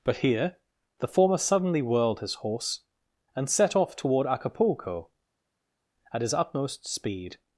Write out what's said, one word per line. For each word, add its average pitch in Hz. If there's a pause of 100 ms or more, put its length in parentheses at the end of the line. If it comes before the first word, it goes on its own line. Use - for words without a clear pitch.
but 123
here 131 (420)
the 123
former 185
suddenly 180
whirled 117
his 101
horse - (540)
and 135
set -
off 190
toward 131
Acapulco, 131 (1040)
at 117
his 117
utmost 143
speed. 92 (200)